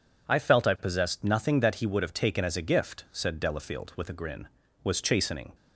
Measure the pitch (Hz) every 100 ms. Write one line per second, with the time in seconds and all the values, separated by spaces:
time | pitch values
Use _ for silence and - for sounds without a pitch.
0 | _ _ - 139 - 123 110 95 95 90
1 | 87 - 101 110 - 147 113 - 110 98
2 | 85 - 113 98 90 90 82 160 - -
3 | - - 92 78 82 76 - 71 50 -
4 | 85 87 82 55 - _ _ _ 101 90
5 | - 107 - 76 - - _